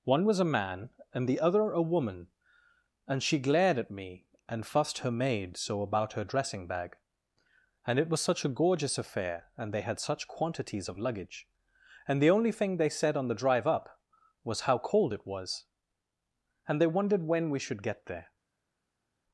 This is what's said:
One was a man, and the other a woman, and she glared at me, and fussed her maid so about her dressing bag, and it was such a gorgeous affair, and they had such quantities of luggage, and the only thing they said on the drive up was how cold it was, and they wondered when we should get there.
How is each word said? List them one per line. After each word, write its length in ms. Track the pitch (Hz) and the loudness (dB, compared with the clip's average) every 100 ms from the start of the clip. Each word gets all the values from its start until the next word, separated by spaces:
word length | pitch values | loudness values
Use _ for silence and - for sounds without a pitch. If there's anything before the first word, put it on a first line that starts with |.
One 220 | - 139 | 4 4
was 140 | 208 190 | 4 2
a 120 | 175 | 2
man, 380 | 123 98 92 117 _ - | 2 -2 -6 -12 _ -8
and 160 | 131 127 | -2 0
the 100 | 147 | 2
other 340 | 160 202 214 | 4 4 2
a 100 | 175 | 0
woman, 460 | 165 175 117 92 87 _ _ _ _ _ _ _ - | 2 0 0 -6 -16 _ _ _ _ _ _ _ -4
and 160 | 139 | -2
she 160 | - 156 | 0 0
glared 400 | 131 156 185 135 | 2 4 4 2
at 120 | - | -2
me, 380 | 98 92 90 _ _ - | -8 -10 -14 _ _ -8
and 180 | 117 107 | -8 0
fussed 320 | 147 147 - | 0 0 -2
her 140 | 131 | -4
maid 460 | 117 135 110 90 87 | 0 0 0 -4 -8
so 240 | - 104 | -4 -4
about 320 | 101 107 107 | 0 0 -2
her 100 | 113 | -4
dressing 420 | 98 135 139 104 87 | -2 -2 -2 -8 -6
bag, 300 | 90 87 - _ _ _ _ _ _ _ _ - | -6 -6 -12 _ _ _ _ _ _ _ _ 0
and 120 | 123 | 0
it 100 | 165 | 2
was 140 | 160 | 0
such 220 | - 175 | 0 0
a 100 | 147 | -2
gorgeous 420 | 120 170 180 143 - | 2 2 2 0 -4
affair, 540 | 117 113 92 85 - - | -4 -4 -4 -4 -10 -10
and 160 | 110 | -4
they 80 | 104 | -4
had 180 | 95 - | -2 -4
such 280 | - 151 - | -4 -4 -6
quantities 600 | - 160 165 - 104 - | -4 -4 -4 -6 -6 -6
of 100 | 92 | -6
luggage, 500 | 120 104 87 - - _ _ _ - - - | -4 -4 -10 -14 -18 _ _ _ -20 -14 -2
and 140 | 139 | 4
the 80 | 151 | 6
only 200 | 202 233 | 6 4
thing 280 | 202 202 180 | 0 -2 2
they 100 | 156 | 0
said 280 | - 151 147 | 2 0 0
on 120 | 127 | -2
the 60 | |
drive 320 | 107 131 123 110 | 0 4 4 4
up 340 | 135 - - _ _ _ _ | 0 -2 -20 _ _ _ _
was 200 | 117 107 | -6 -2
how 160 | - 120 | 2 2
cold 360 | - 208 170 | 4 2 2
it 140 | 101 - | -2 -6
was, 380 | 95 92 - _ _ _ _ _ _ _ _ _ _ - | -8 -6 -10 _ _ _ _ _ _ _ _ _ _ -4
and 120 | 151 | 0
they 60 | 165 | 2
wondered 380 | 175 202 202 | 2 0 0
when 260 | 156 165 165 | 0 0 0
we 80 | 139 | -2
should 240 | - 113 | -4 -6
get 240 | 104 101 - | -4 -6 -8
there. 240 | 85 - _ _ _ _ _ _ _ _ _ _ | -10 -12 _ _ _ _ _ _ _ _ _ _